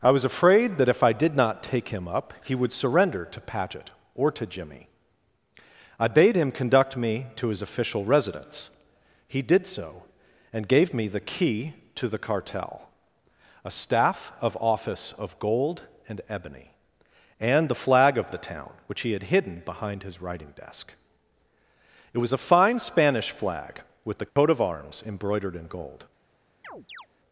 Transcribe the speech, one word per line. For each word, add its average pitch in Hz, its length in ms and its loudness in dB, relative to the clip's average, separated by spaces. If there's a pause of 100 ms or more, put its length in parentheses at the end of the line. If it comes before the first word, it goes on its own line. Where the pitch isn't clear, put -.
I 123 60 6
was 131 160 4
afraid 190 520 4
that 127 120 4
if 123 140 2
I 117 100 6
did 147 220 0
not 113 260 2
take - 280 -4
him 90 180 -8
up 98 260 -4 (100)
he 135 120 -4
would 123 180 -2
surrender 135 520 0
to - 160 -16
Paget - 500 -8 (240)
or 143 160 2
to 123 160 -8
Jimmy. 82 400 -14 (1120)
I 113 80 2
bade 165 280 6
him 147 160 2
conduct 131 460 4
me 117 380 -2
to 120 140 -4
his 101 120 -4
official 104 420 -4
residence. 101 680 -2 (560)
He 131 160 -4
did 180 240 2
so, 82 360 -10 (480)
and 107 140 -4
gave 151 280 4
me 113 140 -2
the 98 120 -4
key 143 540 -2 (200)
to 123 140 -6
the 104 100 -4
cartel, - 680 -6 (760)
a 98 60 -8
staff - 720 0
of 104 200 -2
office 110 580 -2
of 101 200 -10
gold 127 460 -2 (240)
and 101 200 -10
ebony, 78 440 -12 (680)
and 139 300 2
the 123 80 0
flag 131 420 4
of 98 140 -4
the 87 60 -8
town, 76 340 -12 (160)
which - 140 -8
he 117 100 -2
had 98 120 -4
hidden 95 400 0
behind 101 380 -8
his 87 180 -14
writing 87 360 -10
desk. - 380 -16 (1200)
It 123 40 0
was 120 140 0
a 131 60 0
fine 202 420 4
Spanish 143 500 2
flag 82 520 -6 (220)
with 104 140 -6
the - 80 -6
coat 147 240 4
of 123 120 2
arms 78 440 -6
embroidered 101 500 -4
in 82 100 -12
gold. 80 400 -14 (1300)